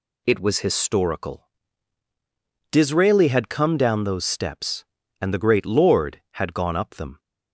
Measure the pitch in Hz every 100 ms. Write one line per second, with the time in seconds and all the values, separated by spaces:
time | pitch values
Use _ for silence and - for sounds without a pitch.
0 | _ _ - 113 98 - 98 - - 104
1 | 87 78 76 69 _ _ _ _ _ _
2 | _ _ _ _ _ _ _ 147 147 156
3 | 196 208 156 123 113 - 156 160 123 107
4 | 101 92 - - 90 69 - - _ _
5 | _ _ 95 95 110 107 92 120 180 107
6 | 73 - _ - 92 85 87 85 104 -
7 | 71 69 _ _ _